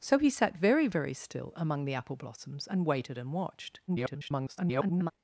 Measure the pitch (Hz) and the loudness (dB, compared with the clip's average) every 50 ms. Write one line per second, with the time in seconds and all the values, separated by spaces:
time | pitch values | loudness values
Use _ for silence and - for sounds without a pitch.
0 | - - 277 277 302 285 - - 226 - - 156 180 202 254 311 311 226 175 165 | 4 4 4 6 6 4 4 4 0 0 2 2 4 4 6 6 4 2 2 0
1 | 139 139 135 - - - - - - - - - 170 156 151 143 143 139 135 131 | 0 0 -6 -10 -12 -8 -8 -8 -8 -8 -4 -2 0 0 0 0 0 -2 -2 -4
2 | - - 135 131 139 123 120 - - 139 139 143 - - 196 185 175 156 143 131 | -4 -6 -8 -8 -8 -12 -12 -12 -12 -10 -10 -10 -6 -2 0 2 4 4 2 2
3 | 120 - 131 123 123 131 151 185 185 - - - - - - - _ - 180 170 | 0 -4 -8 -8 -6 -4 -4 -4 -4 -4 -6 -10 -14 -14 -14 -12 _ -2 0 0
4 | 170 - 135 143 139 - 143 135 135 131 - - 185 170 123 135 202 196 170 180 | 0 -2 -4 -6 -6 -4 -2 -2 -2 -4 -4 -2 0 2 2 2 2 2 2 2
5 | 180 170 _ _ | 0 -2 _ _